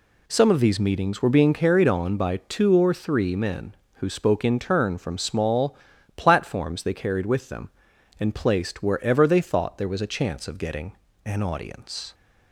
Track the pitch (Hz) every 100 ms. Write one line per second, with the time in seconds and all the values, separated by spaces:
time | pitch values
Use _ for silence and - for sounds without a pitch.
0 | _ _ _ - 226 160 117 98 98 95
1 | 95 101 123 143 147 151 165 180 160 90
2 | 85 101 92 95 _ - 208 180 180 170
3 | - 135 92 92 110 87 60 - _ _
4 | 95 - 107 104 120 120 - 180 107 87
5 | - 87 - 113 107 120 143 - _ _
6 | _ - 165 170 - 101 80 85 95 95
7 | 104 95 98 127 - 57 - _ _ _
8 | _ _ 107 - 123 98 87 - 101 95
9 | 117 123 151 180 - 90 85 - 98 95
10 | 104 - 123 71 - 90 80 76 85 -
11 | _ _ 110 101 98 76 52 - - -
12 | - _ _ _ _